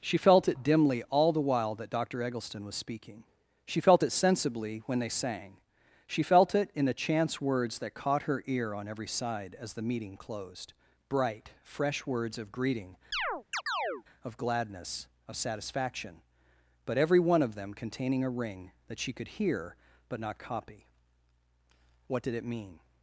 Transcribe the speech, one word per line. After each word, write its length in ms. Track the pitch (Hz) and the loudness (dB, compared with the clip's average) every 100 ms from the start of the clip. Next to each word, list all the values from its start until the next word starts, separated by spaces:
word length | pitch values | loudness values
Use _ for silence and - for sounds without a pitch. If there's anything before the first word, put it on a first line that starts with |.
She 140 | - 170 | 0 4
felt 300 | 196 185 - | 8 8 6
it 160 | 135 | 0
dimly 400 | 127 160 147 123 | 4 6 6 4
all 280 | - 143 160 | 2 4 4
the 80 | 156 | 4
while 360 | 139 123 110 | 2 2 0
that 160 | 107 104 | -4 -4
Doctor 320 | 117 120 127 | -4 -2 -2
Eggleston 420 | 120 120 - 107 | -4 -4 -8 -10
was 80 | 101 | -8
speaking; 500 | - - 113 - 107 - _ _ _ - | -8 -8 -10 -12 -20 -20 _ _ _ -4
she 120 | 170 | 4
felt 240 | 190 180 | 8 8
it 120 | 135 | 6
sensibly 640 | - 185 185 143 117 107 110 - | 4 4 4 0 -2 -6 -8 -2
when 140 | 123 | -2
they 100 | 113 | 0
sang; 480 | - 135 101 98 98 _ _ _ _ - | -2 -4 -6 -10 -20 _ _ _ _ -6
she 140 | - | -2
felt 340 | 156 180 185 | 6 8 8
it 160 | 202 202 151 | 2 -2 0
in 100 | 139 | 0
the 80 | |
chance 480 | 120 - 156 160 - | 0 0 2 0 0
words 380 | 139 131 120 - | 0 0 -2 -4
that 160 | 110 - | -10 -6
caught 340 | 139 143 - | -2 0 0
her 140 | 131 - | -4 -2
ear 300 | 127 113 104 | -2 -2 -6
on 120 | 104 | -8
every 200 | 110 104 | -8 -6
side 480 | - 120 107 95 - | -6 -4 -6 -8 -12
as 160 | 110 | -12
the 80 | - | -6
meeting 340 | 110 120 104 98 | -4 -4 -6 -12
closed 580 | - 107 92 92 - _ _ _ _ | -12 -10 -10 -14 -18 _ _ _ _
bright, 460 | 135 123 107 - - | 0 0 -4 -16 -20
fresh 420 | - - 147 143 - | -16 -4 -2 -2 -4
words 320 | 123 117 117 | -2 -4 -6
of 140 | 104 | -10
greeting, 440 | 120 131 117 92 92 _ - 719 349 - - - 320 640 139 - _ | -4 -2 -2 -8 -20 _ -4 -4 -6 -8 -10 -6 -4 -4 -6 -12 _
of 140 | 131 110 | -12 -6
gladness, 720 | 120 120 110 95 85 - - _ - | -2 -2 -2 -8 -10 -12 -12 _ -12
of 80 | 113 | -6
satisfaction, 840 | 127 107 - 139 127 - 104 82 _ _ _ _ _ _ | -6 -6 -6 -4 -4 -6 -12 -16 _ _ _ _ _ _
but 140 | - 120 | -4 0
every 220 | 160 180 | 6 6
one 220 | 170 170 | 6 4
of 120 | 127 | 2
them 180 | 104 98 | -2 -12
containing 500 | 101 113 - 131 131 | -8 -10 -4 -2 0
a 80 | 131 | 0
ring 420 | 123 113 92 92 _ _ | -2 -6 -8 -16 _ _
that 120 | 107 | -10
she 140 | - | -8
could 260 | - 110 - | -8 -12 -2
hear 360 | 202 107 85 - _ _ _ | -2 -2 -6 -16 _ _ _
but 100 | 120 | -8
not 180 | 110 104 | -8 -10
copy. 500 | - 113 - 104 _ _ _ _ _ _ _ _ _ _ _ _ _ | -8 -8 -8 -20 _ _ _ _ _ _ _ _ _ _ _ _ _
What 180 | 127 | -4
did 100 | 127 | -4
it 120 | 117 | -6
mean? 340 | 120 117 101 80 _ _ | -6 -8 -10 -18 _ _